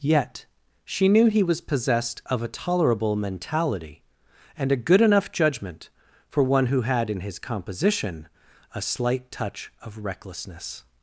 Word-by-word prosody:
Yet 140 -4 +1 0.4
she 190 - +1
knew 220 +4 +7
he 215 -2 +4
was 170 -2 0
possessed 120 -5 -1
of 130 -3 -2
a 115 - -3
tolerable 115 - 0
mentality 95 - -3 0.6
and 135 0 -1
a 135 -3 +2
good 180 - +6
enough 205 -3 +5
judgment 115 - -1 0.4
for 145 - +1
one 135 -1 +3
who 130 +1 +1
had 120 -2 0
in 105 -3 -3
his 95 0 -8
composition 95 - -2 0.4
a - - -6
slight 125 +1 -1
touch 100 -4 -7
of 110 -1 -12
recklessness. 90 -7 -9
120 Hz, 145 wpm, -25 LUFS, 100-155 Hz, 0.6 s, knew